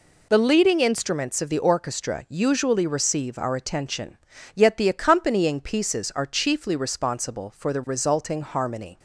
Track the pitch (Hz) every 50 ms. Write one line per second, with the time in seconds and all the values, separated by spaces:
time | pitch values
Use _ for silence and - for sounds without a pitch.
0 | _ _ _ _ _ _ 220 214 226 247 294 320 370 381 359 330 254 226 226 -
1 | - - 175 147 135 123 - - 165 147 156 143 - 175 170 170 - - - -
2 | - - 92 - - _ 135 170 220 262 285 254 - 262 233 196 180 156 147 139
3 | - - - 151 131 123 120 - - 127 127 131 - - - 147 139 135 - -
4 | 113 - - _ _ _ - - - - _ 190 214 220 220 - 214 190 180 -
5 | - 302 330 359 - 302 233 196 170 156 147 139 _ - - 214 202 - - 117
6 | 101 - - 139 139 - - - - 285 302 294 - 214 170 139 131 127 - -
7 | 135 123 123 120 - - 117 120 95 104 _ _ - 151 139 139 127 135 131 131
8 | - 147 147 156 - - 160 151 147 - - 139 131 123 117 110 107 85 90 _